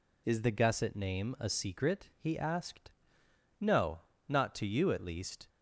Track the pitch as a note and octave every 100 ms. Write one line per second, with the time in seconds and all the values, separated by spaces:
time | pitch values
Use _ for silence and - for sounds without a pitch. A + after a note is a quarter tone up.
0 | _ _ - A2+ A#2 G#2 A2+ A2 A2 G#2
1 | F#2+ F#2 A2 C3+ G#2 - G2+ F2+ C#3 G3
2 | - _ D#3 D#3+ D3+ F3 - - - _
3 | _ _ _ _ _ _ G#3 E3 E2 D#2+
4 | _ _ - C#3+ A2 - G#2 A2+ F3+ F#2+
5 | F2 E2+ F#2 - - _